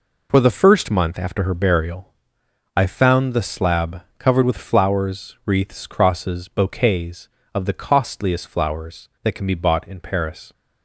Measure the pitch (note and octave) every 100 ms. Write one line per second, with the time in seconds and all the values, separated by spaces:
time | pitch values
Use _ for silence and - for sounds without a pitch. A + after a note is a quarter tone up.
0 | _ _ _ C#3 A#2+ - F#3+ G3+ - G2+
1 | E2+ E2+ F2+ - F#2 F2 F#2+ E2+ E2 E2+
2 | - _ _ _ _ _ _ - G2 -
3 | B2+ C3 C3 A#2+ - - F2+ E2+ E2+ F2
4 | _ _ C3+ B2+ B2+ - - A2 F#2+ G2+
5 | G2 F#2+ - _ - G2 F#2+ - - -
6 | F#2 F2 - F2 F2+ - F#2+ - A#2 F#2
7 | E2+ F2 - _ _ G2 F#2+ - - C#3
8 | - - G2+ E2+ - - D2+ D#2 E2 -
9 | - _ A2 - G2 F2 E2+ E2 - F#2+
10 | - F#2 D#2+ - - _ _ _